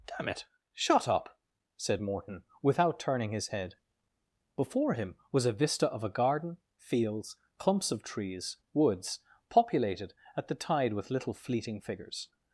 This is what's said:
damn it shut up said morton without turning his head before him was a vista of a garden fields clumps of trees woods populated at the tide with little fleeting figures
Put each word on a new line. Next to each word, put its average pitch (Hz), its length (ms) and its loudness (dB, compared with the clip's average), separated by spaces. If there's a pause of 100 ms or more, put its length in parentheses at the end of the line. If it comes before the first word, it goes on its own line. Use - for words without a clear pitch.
damn - 220 -6
it - 160 -8 (280)
shut - 340 4
up - 300 0 (400)
said 101 240 0
morton 98 440 -4 (180)
without 156 360 4
turning 120 340 0
his 104 160 -2
head 92 280 -6 (800)
before 247 380 0
him 113 220 -4 (140)
was 131 140 2
a 123 80 4
vista 143 360 0
of 110 160 -4
a 104 60 -2
garden 151 480 0 (200)
fields 110 580 -2 (220)
clumps 196 340 2
of 113 100 -2
trees 92 540 -8 (160)
woods 139 480 2 (300)
populated 110 640 2 (220)
at - 120 -6
the 160 60 -4
tide 135 400 0
with 101 160 -4
little 123 240 -2
fleeting 113 480 -4
figures - 480 -10 (240)